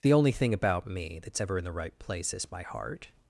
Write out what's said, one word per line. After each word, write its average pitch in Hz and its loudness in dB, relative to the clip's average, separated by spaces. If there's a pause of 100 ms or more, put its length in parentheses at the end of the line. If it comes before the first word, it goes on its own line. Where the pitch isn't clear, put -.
"The 139 6
only 147 6
thing 123 2
about 95 2
me 85 -6
that's - -6
ever 95 0
in 87 -2
the 87 -6
right 80 -6
place 87 -6
is - -10
my 90 -8
heart. - -10 (200)